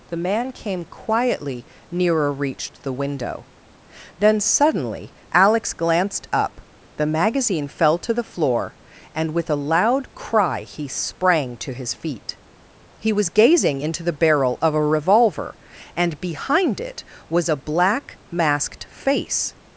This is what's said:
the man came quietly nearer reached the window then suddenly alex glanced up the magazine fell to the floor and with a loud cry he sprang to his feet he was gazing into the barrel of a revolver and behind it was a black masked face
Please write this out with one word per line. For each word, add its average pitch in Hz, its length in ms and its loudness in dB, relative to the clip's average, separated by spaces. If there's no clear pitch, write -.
the 170 100 -6
man 208 340 -2
came 185 360 -6
quietly 202 800 -4
nearer 165 420 2
reached - 500 -6
the 135 100 -4
window 131 540 -6
then 214 220 4
suddenly 131 760 0
alex 208 400 4
glanced 170 580 0
up - 300 -2
the 151 100 0
magazine 170 600 0
fell 160 320 2
to - 140 -4
the 226 100 -2
floor 120 540 -2
and 156 180 -2
with 165 160 -2
a 156 60 2
loud 180 600 0
cry 151 460 0
he 143 260 -10
sprang 147 680 0
to 127 160 -8
his 123 200 -8
feet - 460 -8
he 220 160 0
was 196 160 2
gazing 214 500 4
into 151 240 -4
the 165 120 -2
barrel 143 480 2
of 156 120 2
a 151 140 2
revolver 156 720 2
and 175 240 -2
behind 233 600 -2
it - 220 -10
was 170 180 2
a 160 80 2
black 180 640 -2
masked 151 540 -2
face - 680 -4